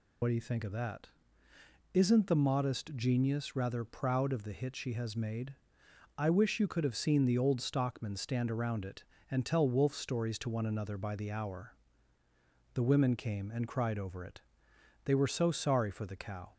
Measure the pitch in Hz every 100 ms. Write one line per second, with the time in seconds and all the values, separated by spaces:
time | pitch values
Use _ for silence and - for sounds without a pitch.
0 | _ _ 120 117 - 117 107 107 120 -
1 | - _ _ _ _ - - _ _ 185
2 | 185 226 196 160 139 135 139 127 - 135
3 | 123 123 135 143 - 131 123 117 113 -
4 | 131 127 139 127 107 95 131 - 131 117
5 | 120 107 110 113 131 139 _ _ _ -
6 | - - 156 180 214 - 202 170 147 -
7 | - 147 131 123 135 131 - 139 127 -
8 | 107 98 - 123 120 113 117 113 95 -
9 | _ _ _ 131 123 170 139 123 143 -
10 | - 120 113 107 117 113 110 107 104 104
11 | 104 104 104 107 107 90 - _ _ _
12 | _ _ _ _ _ _ _ - 120 143
13 | 131 117 113 101 101 117 117 - 117 104
14 | 95 90 87 - _ _ _ _ _ _
15 | - 139 139 - 170 - 151 131 107 -
16 | 101 98 - 95 95